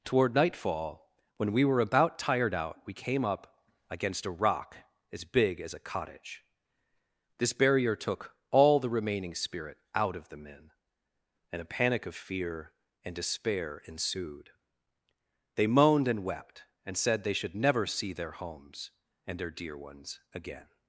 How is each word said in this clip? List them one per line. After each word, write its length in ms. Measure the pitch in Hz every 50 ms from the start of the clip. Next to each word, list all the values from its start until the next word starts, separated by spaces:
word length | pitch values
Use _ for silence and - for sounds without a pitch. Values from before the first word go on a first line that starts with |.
| _
Toward 300 | - 127 131 131 123 113
nightfall, 840 | 139 160 180 - - - 101 82 78 80 78 78 - _ _ _ _ _ _ _
when 140 | _ 107 104
we 140 | 104 123 143
were 140 | 139 135 123
about 400 | 113 101 127 135 160 165 - -
tired 340 | - - 135 123 123 107 92
out, 280 | 85 80 80 - - _
we 80 | - 98
came 300 | - - 123 131 139 127
up 420 | 104 98 - - _ _ _ _ _ _ _ _ _
against 360 | 92 87 - 98 92 - -
a 60 | 101
rock 460 | 87 82 104 107 90 - - - - - - _ _ _ _ _
as 120 | - 87 85
big 380 | - - 123 113 98 87 -
as 120 | 80 82 82
a 60 | 80
cottage. 640 | _ - - 95 80 71 69 - _ - - - _ _ _ _ _ _ _ _ _ _ _ _ _ _ _ _ _ _ _
This 160 | - 120 117 -
barrier 420 | - 135 135 139 135 123 117 107
took 400 | - - - 95 - - - _ _ _ _
all 280 | - 135 139 147 147 143
the 100 | 127 120
remaining 460 | 117 113 107 107 104 101 92 87 82
spirit 420 | - - - - 87 78 76 69 _ _ _ -
out 200 | 101 107 98 90
of 140 | 87 73 -
the 80 | 78
men, 340 | 73 73 73 71 69 80 82 _ _ _ _ _ _ _ _ _ _ _ _ _ _ _ _
and 100 | - 85
a 100 | 82 _
panic 340 | - - 123 123 123 113 -
of 100 | 90 82
fear 580 | - - - 95 92 90 85 82 80 78 - _ _ _ _ _ _ _
and 120 | 92 85
despair 680 | 87 87 - - - - 113 104 92 85 76 76 82 -
ensued. 680 | - 82 80 - - - 95 90 78 73 71 73 - _ _ _ _ _ _ _ _ _ _ _ _ _ _ _ _ _ _ _ _ _
They 120 | - 107
moaned 400 | 107 120 139 147 156 151 147 135
and 160 | 127 113 104 92
wept, 420 | 92 85 73 - _ _ - - _ _ _ _
and 100 | 98 92
said 280 | - - 120 113 110 95
they 100 | 104 98
should 220 | - - 92 82
never 300 | 104 120 143 139 120 101
see 280 | - - - - 98 87
their 180 | - 85 80
homes 600 | - - 92 85 80 76 73 71 - - - - _ _ _ _ _ _ _
and 120 | - 90
their 120 | 85 90 85
dear 260 | 80 - 87 78 73
ones 440 | 71 71 71 71 71 71 - - - _ _ _
again. 360 | 90 82 87 71 67 - _ _ _ _